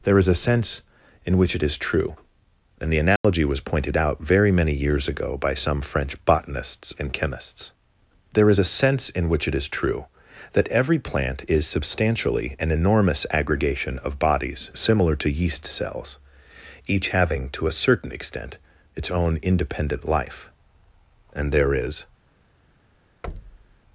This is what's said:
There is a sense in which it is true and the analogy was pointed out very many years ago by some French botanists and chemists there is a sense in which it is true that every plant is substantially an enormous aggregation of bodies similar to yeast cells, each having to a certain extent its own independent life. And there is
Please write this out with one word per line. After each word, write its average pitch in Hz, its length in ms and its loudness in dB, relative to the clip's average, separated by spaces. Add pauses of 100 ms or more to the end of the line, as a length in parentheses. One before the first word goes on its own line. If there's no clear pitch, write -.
There 101 140 4
is 92 100 6
a 90 80 4
sense - 460 2 (440)
in 92 120 2
which 92 180 4
it 87 60 -2
is 76 160 0
true - 380 -2 (640)
and 80 120 -4
the 78 80 2
analogy 85 460 2
was 69 140 -2
pointed - 360 -4
out 78 280 0
very 98 280 4
many 82 220 2
years 71 340 0
ago 69 320 -6
by 69 140 -2
some 71 280 -2
French 71 340 -4 (100)
botanists - 720 -2
and 71 160 -6
chemists - 580 -8 (640)
there 107 160 6
is 98 100 6
a 95 140 4
sense 135 380 2
in 87 180 -2
which 80 180 0
it - 100 -2
is - 120 -2
true - 380 -4 (480)
that - 160 2
every 135 300 2
plant 67 480 -4
is 78 180 2
substantially 65 920 0
an 80 120 -2
enormous 90 600 4
aggregation 71 760 -2
of 69 140 -6
bodies 69 560 -2
similar 92 400 4
to 73 160 -2
yeast 82 340 -2
cells, - 540 -8 (680)
each 98 220 -2
having 73 420 0
to - 140 -6
a 78 60 0
certain 101 400 2
extent - 480 -8 (380)
its - 140 -4
own 85 320 0
independent 80 680 -2
life. - 420 -4 (840)
And 73 200 -2
there 69 200 2
is 64 340 -4 (1900)